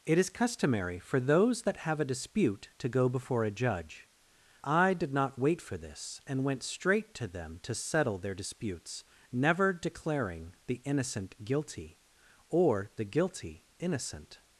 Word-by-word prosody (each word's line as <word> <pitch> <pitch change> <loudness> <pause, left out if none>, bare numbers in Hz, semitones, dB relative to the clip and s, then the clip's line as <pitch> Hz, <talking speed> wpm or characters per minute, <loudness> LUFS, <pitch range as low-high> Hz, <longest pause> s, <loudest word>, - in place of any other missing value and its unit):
It 160 +1 +4
is 185 0 +5
customary 120 - +1
for 115 +9 0
those 190 - +5
that 200 -4 0
have 155 -1 -2
a 155 - +2
dispute 130 - 0
to 130 - -2
go 125 +1 +4
before 125 -2 0
a 105 - 0
judge, 100 -8 -3 0.5
I 175 +6 +6
did 175 -5 -3
not 135 -2 +1
wait 150 +7 +3
for 95 - -9
this, 80 -4 -10
and 135 -1 -2
went 135 -4 -1
straight 215 +3 +1
to 120 -3 -5
them 85 -2 -11
to 120 - -5
settle 120 -4 +1
their 95 +1 -6
disputes, 100 -2 -7 0.3
never 170 +10 +4
declaring 140 - -4
the 125 -1 -3
innocent 130 -8 -3
guilty, 135 - -4 0.5
or 135 - +3
the 110 - -3
guilty 105 - -2
innocent." 140 - -5
130 Hz, 155 wpm, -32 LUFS, 100-165 Hz, 0.5 s, I